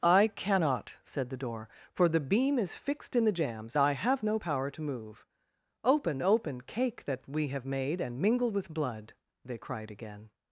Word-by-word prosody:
"I 190 +5 +7
cannot," 180 - 0
said 130 -3 -4
the 130 - -6
door, 115 -4 -6 0.2
"for 175 -2 +5
the 165 0 +3
beam 245 - +2
is 200 -7 -1
fixed 285 -2 -5
in 235 -2 +5
the 215 - +5
jambs 120 - -3
I 145 0 +5
have 255 - +1
no 215 +1 +1
power 145 -9 -1
to 155 - -10
move." 115 -8 -7 0.6
"Open, 245 - +3
open, 180 - +2
cake 245 - -3
that 130 -2 -4
we 150 +1 -1
have 135 -1 -4
made 135 +5 -2
and 120 -3 -4
mingled 235 +3 +3
with 195 -2 -2
blood!" 125 -9 -4 0.3
they 125 -1 -6
cried 110 -1 -7
again. 105 0 -12
150 Hz, 190 wpm, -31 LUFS, 125-205 Hz, 0.6 s, I